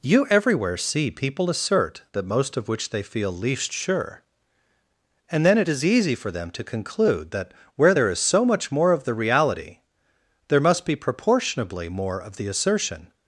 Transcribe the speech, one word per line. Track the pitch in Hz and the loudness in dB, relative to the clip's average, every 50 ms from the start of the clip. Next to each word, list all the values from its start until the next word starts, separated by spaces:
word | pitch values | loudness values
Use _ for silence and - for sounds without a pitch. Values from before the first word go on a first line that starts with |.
You | - 127 190 269 277 | 2 4 4 4 4
everywhere | - 208 208 208 254 214 127 98 87 90 | 4 2 4 4 2 0 2 0 -2 -2
see | - - - - 151 156 117 | -2 -4 -4 -2 -2 -2 -2
people | - - 135 135 135 - 185 175 | -4 -4 -6 -4 -2 -2 -2 -2
assert | 165 - - - 202 165 95 - - - _ _ - | -2 -4 -2 0 2 0 0 0 -6 -16 _ _ -6
that | 101 92 | -6 -4
most | 92 104 127 139 - - | 0 0 0 0 0 -4
of | 127 107 | -6 -4
which | - 110 107 - - | -4 -4 -4 -4 -6
they | - 104 98 | -6 -6 -8
feel | - - 113 104 98 | -6 -4 -4 -4 -4
least | 90 87 101 127 156 165 - - | -4 -4 -4 -4 -2 -2 -6 -6
sure, | - - - - 190 170 - - - - _ _ _ _ _ _ _ _ _ _ _ _ _ _ _ _ _ _ _ _ _ _ | -6 -6 -4 -2 -2 -2 -2 -6 -10 -18 _ _ _ _ _ _ _ _ _ _ _ _ _ _ _ _ _ _ _ _ _ _
and | - 156 156 | -2 2 4
then | 180 208 | 4 4
it | 220 190 165 | 4 2 0
is | 151 127 143 | -2 0 2
easy | 180 226 254 208 165 120 | 2 2 4 2 2 -2
for | - - 104 | -2 -4 -6
them | 85 87 85 85 | -6 -6 -8 -8
to | - - 113 | -8 -10 -10
conclude | - - 113 101 - - - 220 196 110 80 78 80 | -6 -6 -6 -6 -6 -2 0 2 2 2 0 -4 -6
that | - 98 92 - - - - _ _ | -6 -6 -6 -8 -14 -20 -20 _ _
where | - 143 180 | 4 4 6
there | 190 156 120 98 | 6 4 2 2
is | 87 - | 0 0
so | - - - 196 247 | 0 2 2 2 4
much | 240 220 185 - - | 2 0 0 -2 -4
more | 135 147 165 180 | 0 2 2 2
of | 175 147 - | 2 2 0
the | 131 | -4
reality | 117 110 113 110 120 139 156 135 95 82 - - - _ _ _ _ _ _ _ _ _ _ _ _ _ _ - | -4 -2 0 2 4 4 4 2 0 -4 -8 -14 -18 _ _ _ _ _ _ _ _ _ _ _ _ _ _ 2
there | 147 143 | 2 4
must | 143 170 175 - - | 6 4 2 2 0
be | - 156 | -4 -4
proportionably | 139 - 147 127 - - 214 240 254 - - - 131 113 87 92 90 85 85 | -2 -2 -4 -4 0 2 2 2 2 2 -2 -4 -4 -4 -4 -4 -8 -6 -6
more | 90 95 95 95 92 95 | -6 -4 -4 -4 -4 -6
of | 90 107 95 | -8 -12 -10
the | - 104 | -6 -6
assertion. | 101 95 - - 190 208 202 - - - 76 82 _ _ _ _ | -4 -4 0 0 0 0 0 -2 -4 -8 -10 -14 _ _ _ _